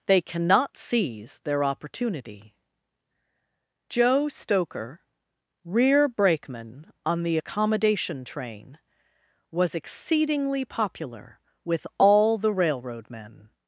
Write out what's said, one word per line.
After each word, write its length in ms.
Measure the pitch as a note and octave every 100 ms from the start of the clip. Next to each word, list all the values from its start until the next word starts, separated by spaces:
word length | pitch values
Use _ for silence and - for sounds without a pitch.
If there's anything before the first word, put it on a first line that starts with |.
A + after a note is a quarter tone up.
| -
They 140 | F#3+
cannot 560 | - E3+ E3+ G3+ C#4+ -
seize 600 | - A#3+ D#3 A2 A2+ -
their 200 | D3 D3
opportunity. 920 | C#3+ C3+ C#3 - A#3+ D#3+ A#2+ G#2 G#2+ _ _ _ _ _ _ _ _ _ _ _ _ _ _
Joe 380 | A#3+ A#3+ C4+ D4
Stoker, 760 | - - G3+ F3+ A2+ A2+ D#3 _ _ _ _ _ _
rear 440 | E3+ G#3 C4 C#4+ D4
brakeman 800 | A#3 G3 D#3+ - A#2+ A2+ A#2 D#3 _
on 180 | - E3+
the 140 | E3+
accommodation 880 | D#3+ - - G#3+ G#3+ G#3+ G#3 - C#3
train, 540 | B2+ - B2 G#2 A2 C#3+ _ _ _ _ _ _ _
was 240 | E3 F3
exceedingly 880 | E3+ - - - D#4 D4+ D4 C#4 C4+
popular 760 | C4 - G#3 - C#3 A2+ G#2+ - _ _
with 200 | E3+ E3 - -
all 400 | G3 G#3 G#3+ A3
the 160 | G#3+
railroad 560 | F#3+ E3+ C3 B2 A#2+ G#2+
men. 400 | A#2 G#2+ G#2+ G#2+ _